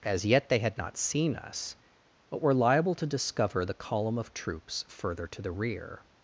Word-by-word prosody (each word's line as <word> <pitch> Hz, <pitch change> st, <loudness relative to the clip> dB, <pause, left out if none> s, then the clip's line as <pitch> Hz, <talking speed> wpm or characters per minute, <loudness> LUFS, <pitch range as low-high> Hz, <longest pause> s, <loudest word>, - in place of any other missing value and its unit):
As 100 Hz, -2 st, 0 dB
yet 135 Hz, +6 st, +5 dB
they 125 Hz, -, +5 dB
had 110 Hz, -2 st, -1 dB
not -, -, -6 dB
seen 150 Hz, -2 st, +2 dB
us, -, -, -7 dB, 0.5 s
but -, -, -6 dB
were 145 Hz, -4 st, +6 dB
liable 135 Hz, +8 st, +5 dB
to 160 Hz, -, -3 dB
discover 105 Hz, -10 st, 0 dB
the 100 Hz, -, -4 dB
column 110 Hz, +2 st, -2 dB
of 115 Hz, -, -6 dB
troops -, -, -5 dB
further 85 Hz, -1 st, -6 dB
to -, -, -12 dB
the 95 Hz, -2 st, -5 dB
rear. 105 Hz, +3 st, -5 dB
115 Hz, 190 wpm, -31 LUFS, 100-140 Hz, 0.5 s, were